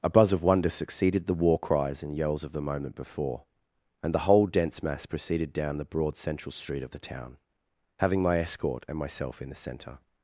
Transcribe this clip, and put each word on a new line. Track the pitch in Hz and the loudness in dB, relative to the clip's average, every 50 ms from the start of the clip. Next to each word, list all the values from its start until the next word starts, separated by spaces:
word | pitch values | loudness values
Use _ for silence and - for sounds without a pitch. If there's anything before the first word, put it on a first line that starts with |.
| - | 0
A | 82 | 6
buzz | - 110 110 95 98 | 8 8 8 8 4
of | 85 | 2
wonder | 82 90 95 95 85 85 | 4 4 4 6 4 0
succeeded | - - - - - - 98 92 92 98 85 | -2 -2 -6 -6 -2 2 2 2 2 0 0
the | - 90 | 0 0
war | 82 85 85 82 - | 2 4 4 4 2
cries | - - 80 73 69 69 69 69 | 2 0 0 0 2 -2 -4 -6
and | 73 73 73 | -8 -8 -4
yells | 76 78 76 76 76 80 | -2 -2 -2 -2 -4 -6
of | 69 - | -8 -6
the | 76 | -6
moment | 73 71 71 71 71 64 - | -4 -4 -4 -4 -6 -8 -10
before, | - - - - - 76 67 60 60 - _ _ _ _ _ _ _ _ _ _ _ | -12 -14 -12 -6 -6 -4 -4 -4 -8 -12 _ _ _ _ _ _ _ _ _ _ _
and | - 82 80 | -4 -2 -2
the | 78 73 | 0 6
whole | 98 101 104 104 | 6 8 8 6
dense | 92 - 92 85 78 - - | 4 2 0 0 0 -4 -4
mass | - 80 71 67 - | -4 -4 -4 -4 -6
proceeded | - - 78 - - 85 82 80 71 65 | -8 -8 -8 -4 -2 -2 -2 -2 -2 -2
down | 78 76 73 73 | -4 -2 -2 -4
the | 73 71 | -6 -6
broad | - - 80 78 76 71 | -4 -2 -2 -2 -2 -2
central | - - 80 76 73 - - | -4 -6 -6 -6 -6 -8 -8
street | - - - - 71 69 | -6 -6 -6 -4 -6 -6
of | 64 64 | -6 -8
the | - - | -10 -12
town, | - - 62 65 60 62 64 _ _ _ _ _ _ _ _ _ _ _ _ _ | -12 -10 -10 -10 -12 -14 -16 _ _ _ _ _ _ _ _ _ _ _ _ _
having | 95 92 95 95 92 | 0 2 2 2 4
my | 87 87 85 | 4 4 2
escort | 85 - - - - 73 62 62 - | 2 -2 -4 -4 -2 -4 -4 -4 -8
and | - 76 | -8 -6
myself | 78 73 69 - - 69 64 64 - 65 | -6 -6 -6 -6 -6 -6 -6 -6 -10 -12
in | 69 | -10
the | 71 | -8
centre. | - - - 64 62 - 58 65 - _ _ _ _ | -8 -8 -8 -8 -10 -12 -14 -16 -18 _ _ _ _